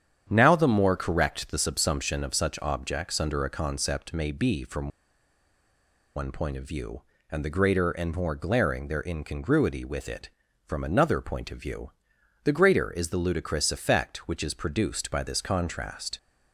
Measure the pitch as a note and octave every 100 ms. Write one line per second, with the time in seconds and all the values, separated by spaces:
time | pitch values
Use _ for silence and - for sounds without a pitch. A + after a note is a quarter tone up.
0 | _ _ _ G#2 C3+ E3+ D3+ G#2 G2 F#2
1 | - E2 D2+ - - D2+ - C#2+ - C#2+
2 | - C#2+ C#2 - D#2 - D2+ C2+ C2+ D2
3 | - - D#2 D2 C2+ - D2+ C#2 - C#2
4 | - E2 D2+ C#2+ B2+ D#2 B1 D2+ C#2+ _
5 | _ _ _ _ _ _ _ _ _ _
6 | _ C#2+ C2+ - D#2 C2 C2+ D2+ A1 B1
7 | _ _ _ D#2 D2 D#2+ G2 F#2 F2 -
8 | E2+ E2+ F2 D2 E2+ B2 F2 B1+ C#2+ D2+
9 | - D#2+ C#2+ D2 C#2 D#3 G2+ C#2 B1+ C#2
10 | - A#1 - _ _ _ _ D2+ C2+ G#2
11 | D#3+ D#2 - B1+ A#1+ B1+ C#2+ G#1+ B1 _
12 | _ _ _ _ - D3 G3 C3+ A1 -
13 | E2+ F#2 F2 D#2+ - D2+ - D#2 - G#2+
14 | - - - D#2+ D2+ - - D2 F2 -
15 | - C#2+ C2+ B1+ - F#2+ F2 - G1+ -
16 | - - _ _ _